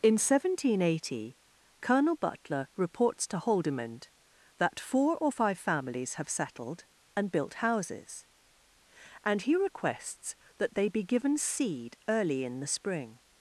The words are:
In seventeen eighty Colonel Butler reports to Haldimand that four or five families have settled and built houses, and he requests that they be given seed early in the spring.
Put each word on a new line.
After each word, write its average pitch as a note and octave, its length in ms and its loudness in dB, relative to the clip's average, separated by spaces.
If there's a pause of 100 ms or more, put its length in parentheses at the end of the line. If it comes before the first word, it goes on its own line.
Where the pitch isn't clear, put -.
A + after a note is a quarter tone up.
In A3 140 8
seventeen C#4 640 2
eighty C#3+ 560 -2 (420)
Colonel C#4+ 360 4
Butler D3+ 600 -4
reports - 520 0
to G3+ 100 -4
Haldimand C#3+ 720 -2 (480)
that - 220 0
four C#4+ 380 2
or D4+ 140 2
five G#3+ 300 0
families B2+ 560 -2
have - 140 -6
settled C3+ 560 -6 (320)
and G3+ 160 -2
built D3+ 220 0
houses, - 720 -4 (1000)
and G#3 160 2
he D#4 160 2
requests - 800 -4 (200)
that - 180 -2
they G#3 120 2
be G#3+ 160 -2
given B3 340 0
seed D3+ 680 -4
early E3+ 380 0
in B2 140 -6
the C#3 80 -6
spring. C3+ 540 -6 (200)